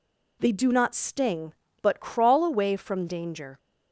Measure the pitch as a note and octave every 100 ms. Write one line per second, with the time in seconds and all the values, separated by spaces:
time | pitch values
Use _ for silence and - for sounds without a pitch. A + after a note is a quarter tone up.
0 | _ _ _ _ A#3+ G3 B3+ B3 A#3+ -
1 | - - B3+ E3 D#3+ _ _ _ G#3 -
2 | - - A#3 C#4+ E4+ A3 G3+ G3 - F#3+
3 | F3 F3 E3+ D#3 C3+ C3+ _ _ _